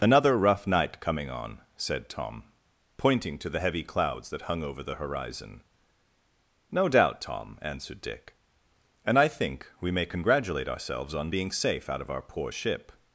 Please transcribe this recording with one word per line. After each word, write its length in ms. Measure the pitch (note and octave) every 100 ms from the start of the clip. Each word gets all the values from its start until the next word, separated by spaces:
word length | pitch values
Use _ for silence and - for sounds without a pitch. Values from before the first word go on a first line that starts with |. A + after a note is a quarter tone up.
"Another 320 | G#2+ C#3 C#3+
rough 300 | A#2+ G2 G2
night 340 | G2 F2+ D#2 -
coming 300 | - D#2 C#2
on!" 320 | B1 A1 A1 _ -
said 320 | - C#2+ -
Tom, 360 | - A1+ A1 - _ _ _ _ -
pointing 400 | C3+ B2+ E2+ C#2+
to 140 | E2+
the 80 | D#2+
heavy 260 | F2+ E2
clouds 460 | D2+ F#2 D#2 A#1+ -
that 140 | D2+
hung 200 | - E2+
over 180 | D2 C2+
the 140 | C2+ C2+
horizon. 680 | D2 C#2 B1 A#1+ G#1+ G1+ _ _ _ _ _ _ _ _ _ _ _
"No 160 | F3 F#3+
doubt, 320 | B2+ D#2+ -
Tom!" 380 | - G#1+ G#1+ -
answered 380 | D2+ C#2 - -
Dick, 380 | A#1+ G#1+ - _ _ _ _ _ _ _ -
"and 140 | B2+
I 80 | D3+
think 420 | - D#2+ C2+ - _
we 100 | F2+
may 140 | F2+ E2+
congratulate 640 | F2 F2 C#3 G#2 D2 C2
ourselves 440 | B1 - B1+ C#2
on 180 | D2+ D#2
being 220 | F#2+ F#2+
safe 380 | - C3 D2+ -
out 100 | C2
of 120 | C2
our 100 | C2+
poor 320 | - - C2+
ship." 400 | - A2+ E2+ - _ _